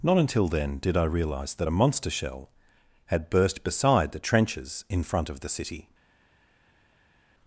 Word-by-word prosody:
Not 180 +3 +5
until 130 - +3
then 75 -4 -2
did 90 +6 0
I 85 - +4
realize 75 -4 -2
that 85 -2 -2
a - - -1
monster 130 - +2
shell 65 0 -6 0.6
had 85 -1 -2
burst 95 +1 +2
beside 135 -2 +3
the - - -10
trenches 110 - 0
in 90 - -1
front - - -2
of 70 -3 -10
the - - -9
city. - - -6
85 Hz, 160 wpm, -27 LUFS, 75-110 Hz, 0.6 s, Not